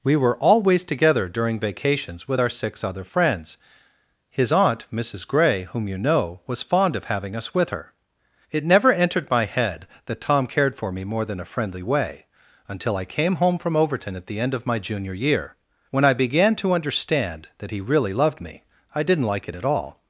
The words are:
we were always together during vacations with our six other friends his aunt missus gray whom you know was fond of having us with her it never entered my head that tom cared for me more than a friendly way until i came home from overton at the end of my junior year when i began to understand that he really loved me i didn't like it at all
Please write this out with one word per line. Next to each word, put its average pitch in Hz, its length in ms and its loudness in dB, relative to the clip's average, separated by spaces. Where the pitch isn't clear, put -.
we 139 120 2
were 123 220 2
always 185 460 4
together 131 460 2
during 113 300 -2
vacations 104 680 -4
with 131 140 0
our 120 100 2
six - 340 -6
other 92 200 -6
friends 120 540 0
his 123 220 0
aunt 165 380 2
missus 113 360 -6
gray 135 380 2
whom 107 240 -4
you 95 100 -4
know 101 500 0
was 123 140 -4
fond 180 340 2
of 95 100 -6
having 101 300 -4
us - 180 -8
with - 160 2
her 80 220 -8
it 156 140 -2
never 202 280 6
entered 175 380 0
my 120 140 2
head 101 440 -4
that 113 160 -6
tom 139 260 2
cared 139 300 0
for 98 160 -4
me 95 120 -6
more 110 200 -2
than 98 160 -6
a 87 40 -10
friendly 92 380 -4
way 98 440 -4
until 98 280 -2
i 92 80 -4
came 160 320 -2
home 180 220 2
from 170 180 -2
overton 143 380 0
at 90 140 -10
the 104 100 -6
end 127 160 -2
of 117 120 -6
my 117 120 0
junior 98 360 -6
year 104 420 -2
when 135 140 2
i 139 100 6
began 139 420 2
to 185 180 0
understand 131 720 -2
that 104 140 -8
he 101 80 -4
really 113 320 2
loved 139 280 0
me - 220 -14
i 151 80 -2
didn't 151 280 2
like 101 180 -4
it 95 80 -10
at 90 100 -10
all 104 460 -4